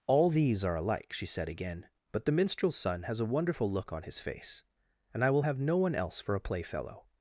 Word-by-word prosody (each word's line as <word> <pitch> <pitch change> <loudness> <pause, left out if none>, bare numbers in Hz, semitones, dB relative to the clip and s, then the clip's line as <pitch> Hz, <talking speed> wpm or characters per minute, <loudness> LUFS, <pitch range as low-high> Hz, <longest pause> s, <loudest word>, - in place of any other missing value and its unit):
"All 150 +7 +7
these 140 - +3
are 90 -3 +1
alike," 80 - -2
she - - -4
said 80 - -1
again; 85 +1 -7 0.2
"but 105 - -3
the 150 - +4
minstrel's 185 -1 +3
son 90 -2 -1
has 115 +4 -4
a 115 - +1
wonderful 150 -1 +1
look 95 -2 -3
on 80 -1 -6
his - - -4
face, - - -5 0.5
and 120 - 0
I 130 - +7
will 145 +2 +5
have 145 -2 0
no 155 +6 +2
one 185 -3 +3
else - - -3
for 100 - -1
a 100 - -2
playfellow!" 90 -5 -6
120 Hz, 235 wpm, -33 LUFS, 90-155 Hz, 0.5 s, All